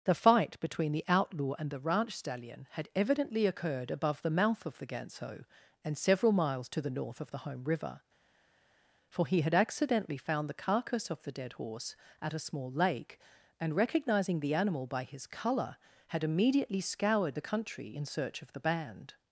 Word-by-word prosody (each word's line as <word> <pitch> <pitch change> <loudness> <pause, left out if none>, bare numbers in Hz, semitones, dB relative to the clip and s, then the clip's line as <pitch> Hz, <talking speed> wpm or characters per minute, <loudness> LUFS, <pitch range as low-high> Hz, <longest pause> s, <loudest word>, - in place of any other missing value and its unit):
The 180 - +5
fight 230 +5 +7
between 160 -2 -1
the 155 - -1
outlaw 175 -7 +3
and 155 -1 -3
the 140 -1 -6
ranch 195 - +1
stallion 125 -4 -8
had 155 -2 -6
evidently 220 +1 +3
occurred 150 -9 -1
above 150 -2 -1
the 165 - +1
mouth 210 +7 +3
of - - -7
the - - -9
Ganso - - -9 0.4
and 155 -1 -2
several 195 +9 +5
miles 140 - +2
to 160 - -2
the 145 - -3
north 130 -1 -6
of 155 - -8
the 140 -2 -9
home 135 -4 -7
river, 160 +1 -2 1.1
for 175 - +1
he 180 -3 +3
had 160 +3 +1
accidentally 210 - +3
found 150 +2 -2
the - - -6
carcass 225 +2 0
of 165 - -5
the 140 - -7
dead 130 -2 -8
horse 115 +1 -7 0.2
at 155 0 -4
a - - -2
small 135 -4 -6
lake 175 +5 0 0.4
and, 160 -2 -2
recognizing 210 - +2
the 145 0 0
animal 160 -8 +1
by 130 0 -3
his 135 0 -11
color, 240 +3 -2 0.3
had 165 -1 -3
immediately 200 - +3
scoured 200 -3 +1
the 150 - -5
country 215 -4 -5
in 145 0 -5
search 140 - -4
of 125 - -17
the - - -10
band. 160 -1 -2
160 Hz, 185 wpm, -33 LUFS, 145-205 Hz, 1.1 s, fight